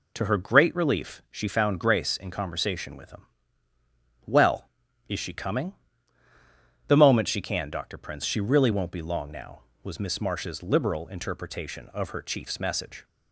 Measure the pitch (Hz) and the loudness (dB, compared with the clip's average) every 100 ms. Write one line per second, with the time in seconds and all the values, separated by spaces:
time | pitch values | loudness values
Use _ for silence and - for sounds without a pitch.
0 | _ - 101 104 - 123 170 175 160 92 | _ -4 0 0 4 4 4 2 2 0
1 | - - _ - 107 113 107 90 113 101 | -2 -14 _ -6 -2 0 0 0 2 2
2 | 73 - 92 95 95 85 107 90 - 69 | 0 -6 -6 -6 -6 -4 -4 -4 -8 -12
3 | - - _ _ _ _ _ _ _ _ | -16 -20 _ _ _ _ _ _ _ _
4 | _ _ - 135 110 60 _ _ _ _ | _ _ 2 6 6 2 _ _ _ _
5 | _ 101 - 87 98 110 175 - _ _ | _ -6 -6 -6 -4 -4 -6 -10 _ _
6 | _ _ _ _ _ _ _ _ - 143 | _ _ _ _ _ _ _ _ 2 8
7 | 147 117 98 104 - 92 73 76 - 80 | 10 8 4 -4 -4 -4 -4 -8 -8 -12
8 | - 76 - 107 101 143 127 101 87 87 | -10 -8 -4 -2 2 4 4 2 -2 -6
9 | 80 82 73 76 50 - _ _ 101 85 | -4 -4 -4 -10 -14 -18 _ _ -12 -6
10 | 98 - 101 87 92 78 90 151 117 80 | -6 -2 -2 -4 -6 -8 0 0 2 -2
11 | 82 92 - 90 - - 76 - 62 101 | -6 -8 -6 -6 -8 -8 -8 -12 -10 -6
12 | 95 85 - - 69 - 95 80 - - | -6 -6 -8 -8 -8 -6 -4 -4 -8 -16
13 | _ _ _ | _ _ _